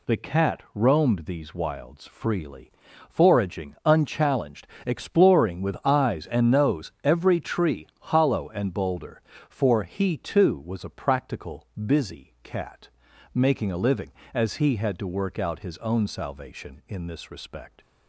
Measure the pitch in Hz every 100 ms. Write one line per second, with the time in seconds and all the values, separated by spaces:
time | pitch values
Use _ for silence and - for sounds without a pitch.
0 | - 113 - 156 156 85 - 104 120 151
1 | 147 95 78 87 76 87 80 69 62 71
2 | - - 113 101 73 67 - _ - -
3 | - - 180 139 95 - 73 - 156 156
4 | 147 - 147 131 76 73 - - - 120
5 | - 165 185 180 107 87 98 95 143 147
6 | 131 85 - 120 120 135 143 82 - _
7 | 139 170 185 175 - - 170 95 - _
8 | - 156 156 98 73 107 98 95 92 90
9 | 80 - _ - - - 135 113 98 -
10 | 196 156 - 202 185 76 78 95 82 -
11 | - 127 - 107 87 73 _ - 107 147
12 | 101 76 67 _ - 104 71 - - _
13 | _ - - 123 131 135 101 87 117 120
14 | 78 _ - 127 113 - 147 110 110 92
15 | 95 92 95 - 90 82 92 80 110 117
16 | 104 - 73 71 71 - 73 73 _ 95
17 | 85 80 - 73 - 73 - _ _ _